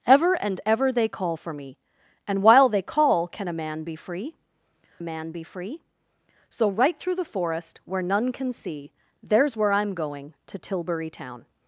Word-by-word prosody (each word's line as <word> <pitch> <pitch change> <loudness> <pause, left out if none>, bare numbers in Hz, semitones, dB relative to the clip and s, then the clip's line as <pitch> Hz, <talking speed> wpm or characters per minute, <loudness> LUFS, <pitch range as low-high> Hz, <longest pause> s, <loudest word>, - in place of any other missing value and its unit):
Ever 300 +8 +7
and 205 - -2
ever 255 +5 +3
they 235 -3 +2
call 175 -6 -4
for 165 0 -9
me, 140 -2 -12 0.5
And 195 -1 -1
while 250 +5 +9
they 205 -2 +1
call 185 - +2
can 195 +1 -8
a 170 - -4
man 155 -1 -5
be 165 -1 -8
free 190 - -8 0.7
man 160 -1 -7
be 170 -1 -9
free? 195 - -10 0.7
So 220 -4 +1
right 250 - +2
through 365 0 -3
the 365 - -2
forest, 170 - -5
where 185 0 -3
none 205 +7 +1
can 255 0 -4
see, 145 -8 -8 0.3
There's 230 +2 +3
where 205 -1 +3
I'm 205 -1 +1
going, 145 -3 -7
to 195 - -9
Tilbury 170 -3 -4
Town." 125 -6 -12
190 Hz, 180 wpm, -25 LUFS, 165-235 Hz, 0.7 s, while